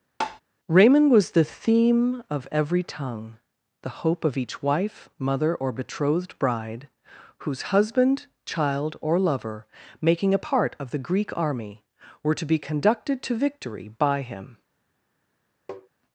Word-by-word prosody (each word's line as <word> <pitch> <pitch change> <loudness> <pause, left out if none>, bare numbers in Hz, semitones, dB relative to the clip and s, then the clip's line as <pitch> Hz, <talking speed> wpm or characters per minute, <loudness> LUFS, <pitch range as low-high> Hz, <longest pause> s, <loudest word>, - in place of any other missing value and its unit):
Raymond 260 - +8
was 210 -7 +5
the 165 -2 +4
theme 235 +5 +2
of 145 -3 -5
every 155 +4 +1
tongue, 115 -8 -9 0.5
the - - -10
hope 165 +1 0
of 140 -4 0
each 125 -4 -5
wife, 155 +10 -2
mother 135 +5 0
or 130 -3 -3
betrothed 150 +8 -3
bride, 120 0 -3 0.5
whose 140 +7 -6
husband, 255 +8 +3 0.2
child, 150 -1 -2
or 165 +4 +1
lover, 110 - -2 0.3
making 170 +5 +3
a - - +2
part 260 - -1
of 140 -3 -8
the 135 -1 -5
Greek 200 +4 -2
army, 115 -10 -4 0.4
were 155 +1 +1
to 160 - -6
be 160 +1 +3
conducted 215 - 0
to 240 - -3
victory 265 - -4
by 140 +5 0
him. 115 -1 -12
155 Hz, 135 wpm, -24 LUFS, 135-205 Hz, 0.5 s, Raymond